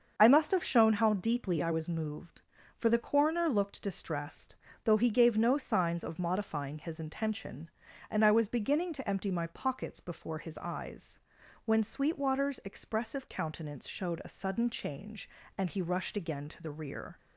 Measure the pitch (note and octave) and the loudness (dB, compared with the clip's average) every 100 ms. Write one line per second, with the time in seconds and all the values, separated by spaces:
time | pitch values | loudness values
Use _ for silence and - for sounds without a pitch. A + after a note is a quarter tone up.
0 | _ - A3+ C#4+ - F#4 - A#3+ A3 G#3 | _ 6 8 8 6 0 4 4 6 4
1 | A3 G3+ A3+ A#3+ G3+ E3+ E3+ D#3+ D#3+ E3 | 2 2 0 0 0 0 2 0 -2 -2
2 | D3+ D3+ E3 - _ _ - _ A3+ A#3 | -2 -6 -12 -20 _ _ -20 _ 2 2
3 | - C#4+ D4+ E4+ E4+ G#3 G3+ - G3+ - | 2 2 2 2 2 2 0 -4 -6 -6
4 | - D3 D3 - - - - - - G#3+ | -4 -4 -6 -12 -18 -20 -20 -4 2 4
5 | A#3 A3+ A#3+ G#3+ A3+ C#4 - G3+ E3+ E3+ | 4 6 6 6 2 2 2 0 2 -2
6 | E3 D#3+ F3 F#3+ G3+ D3+ C#3 D3+ E3+ D#3+ | -4 -4 -2 -2 -2 -4 -4 -6 -8 -6
7 | D#3 - A3 G#3 - C#3+ E3 _ - - | -8 -4 -4 -4 -8 -10 -12 _ -20 -20
8 | - G#3+ G#3+ A3 G#3 A#3+ G#3 D4+ F4+ D#4 | -4 2 4 4 2 0 2 0 0 -4
9 | A3 G3 G3+ F3+ E3 - C4 B3+ D3 - | -2 -2 0 -2 -4 -4 -4 -4 -8 -8
10 | - E3 E3 D#3 E3+ D#3+ F3 D3 B2+ - | -10 -8 -6 -6 -6 -8 -6 -6 -8 -12
11 | - - _ _ - - - A3 G#3+ - | -16 -20 _ _ -20 -10 0 2 0 0
12 | C#4 E4 C#4 C4 C#4 C4 F#3+ - - A3 | -2 0 -2 0 -2 -2 -10 -12 -4 -4
13 | A#3 C4+ - - D#3+ - D#3 D3 - - | -2 -6 -6 -6 -4 -4 -8 -8 -8 -4
14 | F3+ E3 - - F#3+ G3 A#3 - - C#3+ | -2 -4 -6 -6 -4 0 0 -2 -6 -6
15 | - - - - - - F#3 G3 E3+ F3+ | -10 -12 -14 -18 -14 -4 -2 -2 0 0
16 | - G3+ E3 C#3+ C#3+ - D#3+ D3 D3+ - | -2 -4 -4 -4 -6 -8 -8 -6 -8 -8
17 | - - _ | -10 -14 _